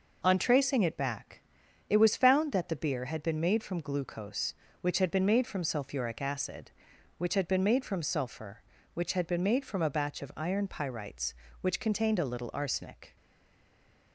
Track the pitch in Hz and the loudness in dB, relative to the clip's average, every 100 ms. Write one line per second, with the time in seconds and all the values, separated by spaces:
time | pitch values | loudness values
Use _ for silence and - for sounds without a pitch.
0 | _ _ 180 185 - 254 269 254 175 - | _ _ 2 2 6 4 4 2 2 0
1 | 135 107 - - _ _ _ _ _ 208 | -4 -4 -10 -20 _ _ _ _ _ 6
2 | 214 - 254 285 311 196 - 156 151 127 | 6 6 4 4 2 -2 -2 -2 -2 -2
3 | 127 156 165 156 170 220 - 175 147 143 | -2 -2 -2 0 2 0 0 -4 -2 -2
4 | 135 - 101 - - - - _ 180 - | -4 -8 -8 -6 -6 -8 -20 _ -2 2
5 | 185 190 190 208 165 185 165 151 135 139 | 2 2 4 4 2 -4 -2 -4 -4 -4
6 | 120 - 139 143 - 80 - _ - - | -4 -4 -6 -4 -8 -10 -14 _ -20 -20
7 | - _ 175 202 175 185 190 220 - 180 | -20 _ 0 0 2 2 4 2 0 -4
8 | 156 165 127 - 104 - _ - _ - | -2 -2 -2 -6 -12 -12 _ -20 _ -4
9 | 170 190 165 175 190 254 - 190 160 147 | -2 -2 0 0 2 0 0 -2 0 0
10 | 147 - 127 - 165 196 202 - 139 120 | -2 -4 -10 -6 -2 -2 -2 -2 -4 -4
11 | 104 - - - - - 185 - 220 208 | -8 -6 -8 -8 -20 -4 -4 0 -2 0
12 | 220 208 135 117 120 - 143 - 127 - | 2 2 0 -2 -4 -4 -4 -4 -8 -14
13 | - _ _ _ _ _ _ _ _ _ | -20 _ _ _ _ _ _ _ _ _
14 | _ | _